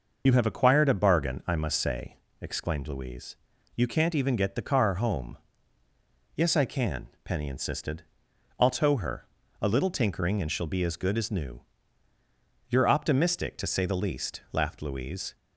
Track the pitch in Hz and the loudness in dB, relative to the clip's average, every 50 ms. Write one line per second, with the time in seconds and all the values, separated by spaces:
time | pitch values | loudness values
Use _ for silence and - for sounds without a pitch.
0 | _ _ _ _ _ 135 123 123 107 110 - - - 127 135 151 151 139 117 90 | _ _ _ _ _ 4 4 6 4 2 0 4 4 4 6 6 4 4 4 4
1 | 104 98 90 80 69 65 64 - - - 87 80 78 76 - - - 69 62 60 | 6 6 6 6 4 0 -6 -4 -2 -2 0 0 0 0 -2 -2 -2 -2 -2 -4
2 | - - - _ _ _ _ _ - - - - - 87 80 73 69 78 69 67 | -8 -12 -16 _ _ _ _ _ -12 -8 -8 -6 -4 -2 -2 -2 -4 -6 -6 -6
3 | 65 64 62 62 - - - _ _ _ _ _ _ _ _ - 120 120 - 156 | -6 -8 -10 -10 -12 -16 -18 _ _ _ _ _ _ _ _ -2 -2 0 2 0
4 | 160 170 165 151 127 135 127 98 98 98 - 117 - - 143 135 117 101 92 90 | 0 2 0 0 0 0 2 2 0 0 0 -6 -4 0 2 2 2 2 0 0
5 | 117 117 92 69 62 55 53 - _ _ _ _ _ _ _ _ _ _ _ _ | 0 -2 -2 -2 -4 -8 -12 -16 _ _ _ _ _ _ _ _ _ _ _ _
6 | _ _ _ _ _ _ _ - 160 170 - 151 135 - - 135 123 98 71 60 | _ _ _ _ _ _ _ -2 -2 0 2 0 0 0 0 -2 0 0 -2 -4
7 | 57 - _ _ _ - 92 76 73 71 67 65 - - 73 - - 78 78 80 | -8 -12 _ _ _ -4 -4 -2 -2 -4 -6 -6 -6 -6 -6 -6 -6 -6 -8 -8
8 | - _ _ _ _ _ _ _ _ _ _ - 120 135 - - 151 147 147 117 | -10 _ _ _ _ _ _ _ _ _ _ 0 0 2 2 0 0 2 2 0
9 | 92 67 57 - - _ _ _ _ _ _ - 120 107 98 131 165 190 180 - | -2 -4 -6 -8 -12 _ _ _ _ _ _ -2 0 2 2 2 0 0 -2 0
10 | 120 101 87 - 90 87 104 104 82 78 - - 87 76 90 92 90 85 82 - | -2 -2 0 -2 -2 0 0 -2 -2 -4 -4 -4 -4 -2 -2 0 0 -2 -2 -2
11 | - 92 104 113 104 - 110 90 73 64 57 58 _ _ _ _ _ _ _ _ | -2 0 0 0 -2 -2 -4 -4 -4 -4 -8 -12 _ _ _ _ _ _ _ _
12 | _ _ _ _ _ _ _ _ _ _ _ _ _ _ 117 127 123 92 127 151 | _ _ _ _ _ _ _ _ _ _ _ _ _ _ 2 2 4 4 2 2
13 | - - 135 131 160 175 - - - 64 - - - - - - 92 87 98 92 | 2 2 2 2 2 0 0 -2 -4 -6 -4 -6 -6 -4 -2 -2 0 0 0 0
14 | 101 95 67 - - - - - - _ - 82 78 73 - - - 73 67 67 | 0 -2 -4 -4 -8 -10 -12 -14 -16 _ -2 -2 -2 -2 -2 -6 -6 -6 -4 -4
15 | 64 65 85 95 - - - _ _ _ _ | -6 -6 -8 -8 -10 -12 -14 _ _ _ _